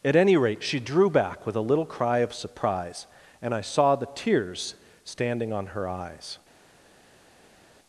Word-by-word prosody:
At 140 +2 +3
any 185 +3 +8
rate 110 -4 +2
she 145 - -1
drew 155 - +4
back 170 - 0
with 110 - -4
a 110 - 0
little 145 +9 +2
cry 120 -5 0
of 120 0 0
surprise, 90 -7 -5 0.4
and 120 -1 -3
I 115 - -2
saw 140 +7 +4
the - - -7
tears 140 - -1 0.3
standing 120 -2 -3
on 100 -2 -5
her 95 -1 -6
eyes. 90 -4 -10
120 Hz, 160 wpm, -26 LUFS, 100-140 Hz, 0.4 s, any